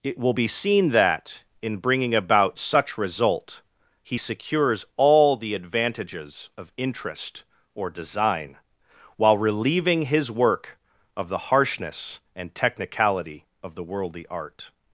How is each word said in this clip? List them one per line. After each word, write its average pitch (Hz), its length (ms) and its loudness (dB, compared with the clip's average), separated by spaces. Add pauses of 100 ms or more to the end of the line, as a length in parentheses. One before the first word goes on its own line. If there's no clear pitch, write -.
It 139 140 -6
will 123 160 2
be 117 160 0
seen 196 440 2
that, 92 520 2 (180)
in 110 160 -6
bringing 123 380 0
about 101 420 2
such - 400 0
result, 101 640 -2 (420)
he - 160 -6
secures 123 680 -2 (120)
all 143 400 6
the 107 180 -6
advantages 90 1000 -6
of 85 200 -16
interest - 680 -8 (300)
or 98 140 -6
design, 82 680 -2 (600)
while 107 200 6
relieving 147 680 0
his 139 280 0
work 110 460 2 (400)
of 90 120 -6
the 92 80 -4
harshness - 840 -2 (160)
and 90 200 -12
technicality 95 920 -2 (180)
of 80 120 -12
the 87 80 -10
worldly 90 460 -8
art. 80 420 -12 (240)